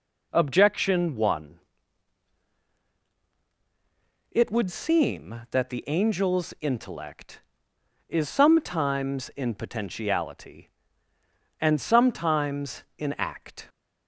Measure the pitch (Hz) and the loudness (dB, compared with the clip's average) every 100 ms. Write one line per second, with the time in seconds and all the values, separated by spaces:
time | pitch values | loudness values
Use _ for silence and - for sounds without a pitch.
0 | _ _ _ - 147 165 202 - - 180 | _ _ _ 0 2 4 4 4 0 0
1 | 175 117 107 78 73 85 _ _ _ _ | 0 0 0 0 -6 -20 _ _ _ _
2 | _ _ _ _ _ _ _ _ _ _ | _ _ _ _ _ _ _ _ _ _
3 | _ _ _ _ _ _ _ _ _ _ | _ _ _ _ _ _ _ _ _ _
4 | _ _ _ - 240 220 190 - - 330 | _ _ _ 0 2 2 0 -4 0 2
5 | 180 85 78 113 117 131 127 123 - 156 | 2 -2 -8 -12 -2 -2 0 -6 -2 0
6 | 220 175 190 180 170 - 151 123 - 80 | 0 0 0 0 -4 -6 -4 -4 -6 -10
7 | 76 - - - _ _ _ _ _ _ | -10 -14 -20 -20 _ _ _ _ _ _
8 | _ 165 147 - 302 330 - 175 139 139 | _ -2 -2 4 6 6 2 -2 0 0
9 | 135 139 - - 123 107 110 113 98 - | -2 -4 -6 -4 -4 -4 -6 -6 -6 -4
10 | 104 95 76 71 71 78 - _ _ _ | -2 -2 -2 -10 -18 -18 -20 _ _ _
11 | _ _ _ _ _ _ 160 151 - 233 | _ _ _ _ _ _ 0 2 4 4
12 | 254 - 170 156 147 143 143 - _ _ | 4 0 0 0 0 -4 -8 -12 _ _
13 | 147 - 87 71 - - - _ _ _ | -6 -4 -6 -6 -18 -18 -20 _ _ _